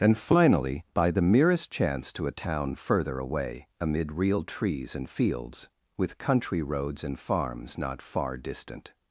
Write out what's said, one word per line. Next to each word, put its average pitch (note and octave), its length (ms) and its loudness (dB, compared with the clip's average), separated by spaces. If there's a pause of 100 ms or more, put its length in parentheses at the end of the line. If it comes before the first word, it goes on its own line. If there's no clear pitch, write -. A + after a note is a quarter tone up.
And A2 160 6
finally, E2 640 4 (120)
by F2 160 4
the F2 100 2
merest C#3 480 4
chance C#2 440 -2
to E2+ 120 -4
a C#2+ 60 -2
town D2 420 -4
further D2+ 460 -2
away, C2 480 -6 (120)
amid D#2 340 0
real F#2+ 300 0
trees D2 520 -4
and C2+ 120 -6
fields, B1+ 640 -4 (260)
with F#2 220 -2
country A#2 460 0
roads C#2+ 400 -4
and C#2 160 -6
farms B1+ 580 -4
not C2+ 240 -6
far C2+ 340 -4
distant. B1+ 580 -10 (160)